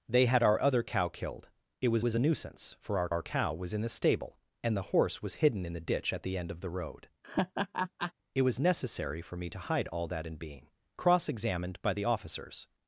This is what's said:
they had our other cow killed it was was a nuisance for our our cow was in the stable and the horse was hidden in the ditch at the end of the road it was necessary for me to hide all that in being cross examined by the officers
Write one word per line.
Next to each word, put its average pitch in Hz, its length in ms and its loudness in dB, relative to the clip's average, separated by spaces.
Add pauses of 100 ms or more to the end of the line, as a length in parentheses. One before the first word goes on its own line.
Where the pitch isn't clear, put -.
they 123 180 4
had 117 180 4
our 107 160 6
other 131 240 2
cow 92 260 0
killed 69 400 -6 (300)
it 123 100 2
was 113 160 2
was 117 160 2
a 117 40 2
nuisance - 640 0
for 101 180 -2
our 87 120 0
our 82 120 0
cow 98 320 -2
was 90 200 -4
in 107 80 0
the 113 80 -2
stable 107 480 0 (240)
and 110 140 0
the 95 140 -4
horse 131 320 2
was 104 140 -2
hidden 110 300 2
in 85 80 -4
the 85 60 -4
ditch 82 340 -2
at 87 80 -6
the 92 160 -2
end 85 140 -4
of 85 80 -8
the 90 100 -4
road 82 380 -6 (1300)
it 131 80 2
was 123 160 2
necessary 85 640 0
for - 140 -10
me 87 140 -4
to 95 80 -8
hide 113 300 -2
all 85 200 -2
that 80 180 -4
in 80 100 -6
being 76 320 -12 (280)
cross 175 320 4
examined 92 520 -2
by 101 120 2
the 98 120 -2
officers - 640 -4 (180)